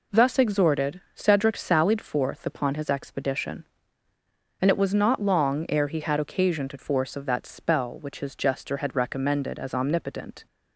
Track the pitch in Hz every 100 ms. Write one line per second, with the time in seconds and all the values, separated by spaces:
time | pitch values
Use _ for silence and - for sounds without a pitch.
0 | _ 202 254 - 233 202 170 139 139 185
1 | _ - - 202 220 - - 160 175 214
2 | - 151 135 147 151 - 143 147 151 139
3 | - - 139 139 147 160 - _ _ _
4 | _ _ _ _ _ _ 196 - 196 208
5 | 208 262 202 180 139 143 - 151 147 156
6 | 156 151 151 - 185 156 135 131 - 135
7 | 131 143 139 123 - - - 151 120 131
8 | 147 - 139 - 139 131 - 139 139 -
9 | 123 135 135 143 131 131 135 127 135 165
10 | - 131 - - - _ _